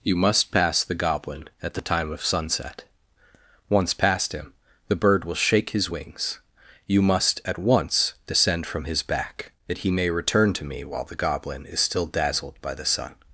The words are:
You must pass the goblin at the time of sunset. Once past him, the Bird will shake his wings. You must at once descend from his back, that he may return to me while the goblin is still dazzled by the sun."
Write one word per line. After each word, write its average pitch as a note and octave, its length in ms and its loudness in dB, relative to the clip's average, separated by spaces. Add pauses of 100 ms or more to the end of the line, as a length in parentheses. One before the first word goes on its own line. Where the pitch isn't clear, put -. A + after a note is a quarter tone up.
You F#2+ 120 2
must F#2+ 360 2
pass F2 320 2
the - 120 -4
goblin D#2 520 -2 (140)
at F2 140 -6
the - 60 -4
time E2 300 -2
of D2+ 140 -8
sunset. - 600 -4 (840)
Once G2 240 2
past F#2+ 400 0
him, D2 180 -10 (360)
the G2+ 80 2
Bird F#2+ 300 4
will F2 100 -4
shake - 360 2
his G2+ 200 -2
wings. - 500 -8 (480)
You G2 140 6
must F#2+ 420 2
at F2+ 140 -4
once F#2+ 560 2 (120)
descend E2+ 400 0
from D2+ 200 -6
his D#2+ 180 -4
back, - 480 -6 (160)
that - 120 -4
he F#2+ 120 2
may F2+ 180 2
return G2 440 4
to D#2 120 -6
me C#2 200 -8
while B1+ 180 -6
the - 140 -10
goblin C#2+ 480 -2
is - 160 -4
still F2 240 0
dazzled C#2+ 560 -2
by C2+ 120 -4
the D2 120 -10
sun." - 300 -4 (180)